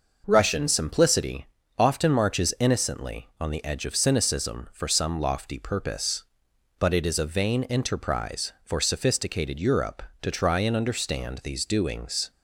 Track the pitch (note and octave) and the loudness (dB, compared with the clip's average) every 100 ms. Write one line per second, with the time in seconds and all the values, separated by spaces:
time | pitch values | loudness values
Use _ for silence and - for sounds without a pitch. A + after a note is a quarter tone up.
0 | _ _ - G#2+ G2+ D2+ D2 - D#2 - | _ _ 4 6 6 2 0 0 0 4
1 | D#3+ - C#2 B1+ - _ _ - A#2+ - | 4 4 0 -8 -12 _ _ 2 2 4
2 | E3 C3 G#2 - F2 - B2 B2 - - | 4 4 4 2 0 2 2 4 0 -4
3 | C2 A1 - _ D#2+ D2+ D2 D2 C#2 - | -8 -10 -14 _ -4 -4 -4 -6 -4 0
4 | C3+ C3+ - C#2+ - A#1 - - D#2 - | 2 4 2 -2 -4 -8 -12 -8 -2 0
5 | D#2+ E2 C#2+ C2+ - C2+ - G2 - G1+ | 0 0 0 -2 -6 -12 -4 -4 -4 -4
6 | - - _ _ _ _ _ _ F2+ F2 | -4 -6 _ _ _ _ _ _ 2 2
7 | E2 D#2 D2+ F2 G2+ B2 C3 B2 - E2+ | 0 -2 -2 -2 0 0 0 -2 -2 -4
8 | - B1+ A1 - - _ - E2 - - | -2 -4 -4 -8 -8 _ -6 -2 -2 0
9 | C3 - - G2+ C#2+ C#2 G#2 A#2 G#1+ - | 0 0 -2 -4 -4 -2 0 0 0 -8
10 | - - F2+ - F2+ F2 A2 A2+ A2+ A2+ | -16 -6 -6 0 2 2 2 0 -2 -4
11 | - C2+ A#1+ C2 C#2 C2 - G#2+ D#2+ A#1 | -4 -4 -6 -8 -8 -6 -2 0 0 -4
12 | A#1 - - _ | -6 -6 -6 _